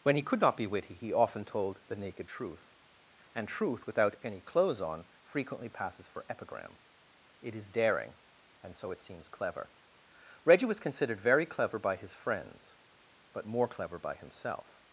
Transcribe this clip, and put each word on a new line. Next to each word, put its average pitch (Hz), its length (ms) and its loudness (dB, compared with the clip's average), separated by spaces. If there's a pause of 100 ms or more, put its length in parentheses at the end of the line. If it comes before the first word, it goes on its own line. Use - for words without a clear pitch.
When 143 120 6
he 147 80 0
could 226 180 2
not 139 160 6
be 117 80 -2
witty, 98 300 -4
he 104 180 -4
often 110 320 2
told 98 420 -2
the - 80 -6
naked 98 320 -8
truth; - 460 -10 (640)
and 107 140 -6
truth, 143 360 -2
without 107 380 4
any 104 160 -8
clothes 165 400 2
on, 82 240 -4 (180)
frequently 131 460 -6
passes - 400 -8
for - 220 -12
epigram. - 480 -12 (640)
It 120 120 -8
is 104 140 -10
daring, 98 460 2 (500)
and 92 140 -14
so 98 160 -8
it - 80 -10
seems 85 260 -16
clever. - 440 -6 (760)
Reggie 185 220 10
was 214 120 0
considered 123 400 -2
very 127 260 6
clever 113 340 -2
by 95 180 0
his - 160 -14
friends, - 640 -6 (560)
but - 120 -8
more 117 220 0
clever 87 320 -8
by 76 160 -6
himself. - 640 -10 (140)